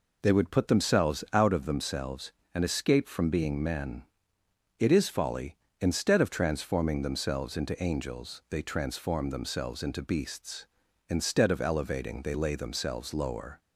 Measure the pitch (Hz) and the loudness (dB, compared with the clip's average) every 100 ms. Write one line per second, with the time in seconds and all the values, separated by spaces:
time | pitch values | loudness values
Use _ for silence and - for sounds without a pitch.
0 | _ _ 104 98 - 139 - 110 - 107 | _ _ 4 6 4 0 4 2 4 4
1 | 78 73 - 104 107 87 69 71 - 73 | 4 0 0 4 4 4 0 -4 -2 -6
2 | 67 69 - _ _ 87 87 - - 139 | -6 -8 -12 _ _ -2 0 0 2 2
3 | - - 82 85 78 71 78 78 69 60 | 2 -2 2 2 0 -2 -2 -2 -6 -10
4 | - _ _ _ _ _ _ _ 113 185 | -16 _ _ _ _ _ _ _ 4 4
5 | - - 71 62 67 _ _ _ 92 - | 4 -2 -2 -2 -8 _ _ _ 0 2
6 | - 196 123 - 85 73 - 90 80 71 | 4 4 4 2 0 0 0 0 2 0
7 | 69 67 - 67 65 85 71 - 90 73 | -2 -2 -2 -2 -4 -4 -4 -2 -2 -2
8 | 65 62 60 - _ 80 - 82 67 - | -4 -10 -12 -16 _ -6 -4 -4 -4 -4
9 | - 80 71 67 58 - 62 58 71 67 | -4 -2 -2 -4 -6 -6 -6 -6 -6 -6
10 | 71 82 65 - - - - _ _ _ | -4 -4 -4 -12 -14 -16 -16 _ _ _
11 | _ 82 - - 107 85 71 78 71 67 | _ -2 0 4 4 4 0 -2 -2 -4
12 | 64 - 73 71 78 71 62 - 80 60 | -6 -6 -4 -2 -2 -2 -6 -4 -4 -6
13 | - 76 67 57 58 - _ | -6 -4 -2 -4 -10 -18 _